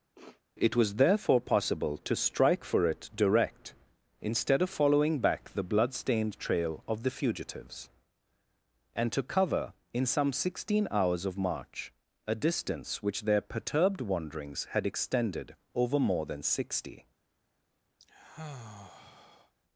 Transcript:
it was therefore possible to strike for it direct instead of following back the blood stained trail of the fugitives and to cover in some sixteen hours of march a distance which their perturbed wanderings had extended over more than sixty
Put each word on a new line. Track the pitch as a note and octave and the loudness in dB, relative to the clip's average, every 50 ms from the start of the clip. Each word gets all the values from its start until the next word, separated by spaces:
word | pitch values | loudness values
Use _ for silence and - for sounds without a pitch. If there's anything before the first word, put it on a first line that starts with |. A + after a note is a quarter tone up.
| _ _ _ - - - - _ _ _ _ - | _ _ _ -20 -20 -20 -20 _ _ _ _ 0
it | - A2+ - | 0 2 4
was | A#2+ A2+ G2+ G2+ | 4 2 2 4
therefore | G#2+ C3 D#3+ G3+ G#3 - - C#3 A#2+ | 4 6 6 6 2 4 4 2 2
possible | - - A#2 G#2 - - F#2+ D#2+ D#2+ D2+ D2 | 4 4 2 2 2 2 -2 0 0 -2 -2
to | - _ - F#2 | -4 _ -2 -2
strike | - - - - - C3+ C#3+ F3 - - | 0 0 -4 2 4 4 4 4 0 -2
for | - - G2+ F2 | 0 2 4 4
it | E2 D#2+ - - - - | 4 0 -2 -8 -16 0
direct | - G#2+ G2 G2+ A#2 A2+ - - - - - - _ _ _ _ _ _ _ _ _ | 2 2 4 6 4 2 2 -4 -16 -20 -20 -20 _ _ _ _ _ _ _ _ _
instead | - G#2+ A2+ - - - C3+ C#3+ | -6 -4 -4 -2 2 2 2 2
of | F3+ F#3 | 2 -2
following | - - D3+ C#3+ D3 D3 D3 D#3 D#3+ C3+ | 0 2 4 4 4 4 4 2 0 2
back | G#2+ F#2+ D#2+ - - - | 2 0 0 0 -6 -6
the | - G#2 | -6 -6
blood | F#2 F2+ G#2 G#2 A#2+ B2+ - | -2 2 2 2 2 2 -2
stained | - - - A#2+ A2 A2 G#2+ G#2 _ | -6 -2 0 0 2 0 -2 -4 _
trail | - - F#2+ E2+ E2+ D#2+ D#2+ - - | -2 0 0 2 2 0 -4 -6 -4
of | - A2 A2+ A2+ | -6 -6 -2 -2
the | C3 | -4
fugitives | - - D3 B2 G2 F2 D#2 - - - A#1 A#1+ - - - - _ _ _ _ _ _ _ _ _ _ _ _ _ _ _ _ _ _ _ _ _ | -4 0 -2 -2 -2 -2 -8 -10 -10 -14 -14 -14 -16 -16 -16 -18 _ _ _ _ _ _ _ _ _ _ _ _ _ _ _ _ _ _ _ _ _
and | A2 A#2+ A#2 | -2 -2 0
to | - C#3 | 0 -2
cover | C3 - - F#3+ F#3+ D#3 G#2+ D#2+ C#2 - - _ _ _ - | -4 0 2 2 2 4 2 -2 -2 -4 -10 _ _ _ -4
in | B2 C3 | -2 -2
some | B2 - D3+ C#3+ C#3+ | 0 0 0 0 0
sixteen | C3 - - F3+ - - - - G#3 G#3+ G#3 - | -2 -2 -4 -4 -6 -6 -4 0 0 0 0 0
hours | - G#2 F#2+ F2+ F2+ F2 F2+ | 2 2 2 2 2 0 -2
of | G2 F2+ | -4 -2
march | G2 F#2+ F2+ E2 C#2+ - _ - - - - _ _ _ _ _ _ _ | 0 -2 -2 -2 -4 -6 _ -14 -14 -14 -14 _ _ _ _ _ _ _
a | - A2 | -6 -4
distance | A2 B2 E3 E3+ - - - F2 D2 C2 - - - - | 0 0 -2 -2 -2 -4 -4 -6 -6 -6 -10 -10 -4 -4
which | G2+ G2+ - | -4 -4 -2
their | G#2+ G#2+ G#2 G#2 | 0 2 2 2
perturbed | - _ - A2+ - - - D3+ E3+ G3+ G3+ F3 | 2 _ -8 -6 -6 -2 0 2 2 2 0 -2
wanderings | B2 G2 F#2+ F2 D#2+ D#2 D#2 D#2+ D2 C#2+ C#2+ - - - | -2 -2 -2 -2 -2 -4 -6 -8 -8 -8 -8 -10 -10 -2
had | - G#2+ G2 | -2 -2 0
extended | G2+ - - - - - B2 A#2 G#2+ F2 D#2 C2+ - - _ _ _ _ | 0 -4 -4 -4 -2 0 0 0 0 -2 -4 -8 -8 -16 _ _ _ _
over | B2 B2 A#2+ C3+ C#3+ | -2 0 0 2 2
more | C3 G#2 F#2 E2 D#2 | 2 2 2 0 -2
than | D2+ D2+ C#2+ | -4 -6 -6
sixty | C#2 - - - B2+ _ - - - C2+ A#1 - - _ _ _ _ _ _ _ _ _ _ _ _ _ _ _ _ _ _ _ _ _ _ - - - - D#3+ D#3+ D3+ C#3+ B2+ A#2 A2 G#2+ G2+ G2+ F#2+ - - - - - - - - - _ _ _ _ _ _ _ _ | -4 -4 -4 -4 -4 _ -6 -8 -8 -10 -16 -16 -20 _ _ _ _ _ _ _ _ _ _ _ _ _ _ _ _ _ _ _ _ _ _ -20 -20 -20 -16 -14 -14 -12 -12 -14 -14 -16 -16 -16 -18 -20 -20 -20 -20 -20 -20 -20 -20 -20 -20 _ _ _ _ _ _ _ _